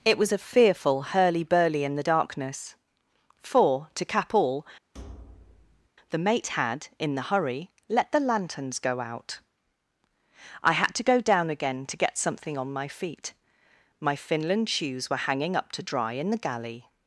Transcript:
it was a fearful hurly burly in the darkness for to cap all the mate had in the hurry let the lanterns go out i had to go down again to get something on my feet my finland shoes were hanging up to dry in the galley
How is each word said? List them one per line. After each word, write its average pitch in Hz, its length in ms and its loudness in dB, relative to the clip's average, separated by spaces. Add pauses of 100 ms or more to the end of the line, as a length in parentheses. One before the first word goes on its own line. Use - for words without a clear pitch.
it 220 140 4
was 202 140 2
a 202 80 0
fearful 170 640 4
hurly 175 400 2
burly 160 400 4
in 143 120 -2
the 143 80 -2
darkness 143 760 -2 (680)
for 156 520 4
to 180 100 -4
cap - 280 -2
all 147 320 2 (1500)
the 165 60 -4
mate 208 360 0
had 127 360 -4 (100)
in 147 160 -2
the 131 180 -4
hurry 156 380 -2 (160)
let 220 240 0
the 302 80 2
lanterns 180 580 -2
go 127 220 -2
out 117 400 -10 (1200)
i 165 120 4
had 165 200 0
to 233 100 -6
go 247 160 6
down 180 300 4
again 135 380 -4
to - 80 -10
get - 220 -2
something - 380 -4
on 135 160 -6
my 139 160 -6
feet - 460 -10 (640)
my 147 160 0
finland 170 540 -2
shoes 131 400 -4
were 135 160 -2
hanging 143 300 -2
up - 160 -4
to - 100 -8
dry 117 300 -4
in 147 180 -4
the 226 80 0
galley 117 500 -8 (180)